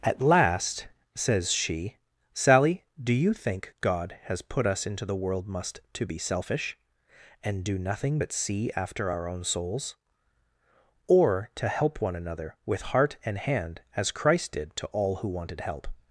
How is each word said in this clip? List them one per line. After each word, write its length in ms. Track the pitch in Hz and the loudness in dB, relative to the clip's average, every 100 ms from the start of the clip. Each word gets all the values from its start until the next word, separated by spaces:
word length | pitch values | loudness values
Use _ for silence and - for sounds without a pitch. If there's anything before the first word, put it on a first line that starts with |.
At 180 | - - | 0 2
last, 640 | 135 175 104 87 - - - _ _ | 6 6 6 2 -4 -6 -12 _ _
says 360 | - - 104 87 | -4 0 2 2
she, 460 | - - 82 98 _ _ _ _ | 0 -2 -4 -6 _ _ _ _
'Sally, 520 | - - 131 147 180 _ - | 0 8 8 8 0 _ -6
do 120 | 120 | 0
you 200 | 123 180 | 2 2
think 420 | 220 - 95 - _ | 0 -4 -4 -8 _
God 360 | 101 87 87 - | 0 0 -4 -10
has 180 | - 92 | -6 -6
put 240 | - - | -2 0
us 220 | 110 95 - | 0 0 -4
into 180 | 101 | -4
the 100 | 98 | -4
world 320 | 98 92 95 98 | -2 0 -2 -4
must 320 | 95 - - _ | -6 -8 -12 _
to 120 | - | -6
be 120 | 95 78 | -4 -4
selfish, 600 | - 92 - 127 - - _ _ _ - - _ | -2 -4 -2 -4 -4 -10 _ _ _ -20 -20 _
and 200 | 104 98 | -4 -2
do 140 | 95 95 | -2 -2
nothing 420 | 92 101 139 151 | -2 -2 0 0
but 140 | - | -2
see 400 | - - 101 117 - | -4 -2 -2 -2 -2
after 340 | 92 - 98 | -4 -4 -2
our 180 | 87 87 | -2 -4
own 160 | 90 | -6
souls? 520 | 87 90 87 117 - - _ _ _ _ _ _ _ _ _ _ - | -4 -4 -2 -4 -6 -14 _ _ _ _ _ _ _ _ _ _ 6
or 420 | 185 147 95 104 | 8 8 4 -2
to 140 | - 110 | -6 -4
help 320 | - 151 - | 0 0 0
one 140 | 101 | -4
another 400 | 87 85 82 78 - | -2 -6 -6 -8 -10
with 160 | - 101 | -4 -4
heart 360 | - 127 147 - | 0 2 2 0
and 140 | - 101 | -6 -4
hand, 440 | - 131 85 82 _ | -2 -2 -4 -10 _
as 160 | - 98 | -4 -4
Christ 400 | - 151 175 - | 0 2 2 0
did 240 | - 76 | -6 -6
to 120 | - - | -8 -6
all 300 | 104 98 92 | -2 0 -2
who 100 | 104 | -4
wanted 340 | 90 85 80 | -4 -6 -8
help?' 260 | - 73 - - _ | -6 -6 -8 -10 _